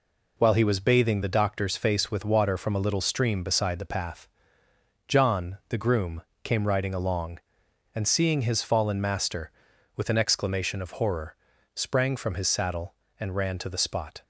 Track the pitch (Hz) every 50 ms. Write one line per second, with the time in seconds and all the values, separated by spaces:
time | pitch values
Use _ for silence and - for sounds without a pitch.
0 | _ _ _ _ _ _ _ _ 117 110 101 110 113 104 101 98 - - 123 123
1 | 117 113 107 101 95 95 92 107 104 98 - - 104 95 - - - 110 104 101
2 | - - 107 98 - 104 107 107 104 101 95 90 - 107 104 98 98 104 101 98
3 | - - - - 131 120 104 95 87 92 - - 107 92 90 87 95 - - 98
4 | 87 85 82 - - _ _ _ _ _ _ _ _ _ _ _ _ _ _ _
5 | _ - - 139 135 123 107 92 87 87 95 - _ _ - 107 - 117 123 113
6 | 95 85 82 82 - _ _ _ _ - 120 110 101 104 98 98 95 95 95 92
7 | 90 92 90 87 82 85 87 - _ _ _ _ _ _ _ _ _ _ _ 113
8 | 104 - - - 165 165 156 143 120 120 117 - - - 117 113 107 107 101 98
9 | 101 101 101 95 - - - 87 78 - _ _ _ _ _ _ _ _ _ -
10 | 107 - 110 110 110 - - - - 95 95 95 92 - - 98 92 - - -
11 | 117 104 90 82 78 78 - _ _ _ _ _ _ _ _ - - - - 131
12 | 127 135 135 - - 110 90 101 92 - - - 98 90 85 85 85 - _ _
13 | _ _ _ _ 110 98 92 98 98 95 92 90 - 92 87 90 - - - 90
14 | 78 76 _ - _